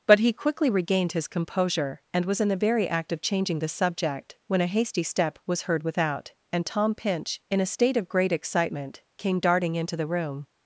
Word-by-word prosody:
But 210 0 +11
he 235 +1 +4
quickly 300 +4 +1
regained 185 -3 +1
his 165 -3 -2
composure, 170 -4 -1
and 180 0 +1
was 200 +3 0
in 215 - +3
the 200 - +2
very 215 +1 +2
act 165 0 -2
of 165 -2 -3
changing 190 -5 0
the 160 - -2
subject, 165 -4 -2
when 190 -2 +2
a 175 - +2
hasty 210 -2 0
step 160 -1 -1
was 175 -2 -1
heard 165 -3 0
without, 160 -3 -1 0.2
and 175 0 -1
Tom 215 +2 +1
Pinch, 195 -8 -3
in 195 -1 +2
a - - +2
state 245 +7 +2
of 215 -7 0
great 185 0 +2
excitement, 160 -4 -2
came 190 -3 0
darting 175 -1 +3
into 170 0 -2
the 160 -2 -2
room. 150 -5 -3
175 Hz, 210 wpm, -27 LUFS, 165-195 Hz, 0.2 s, But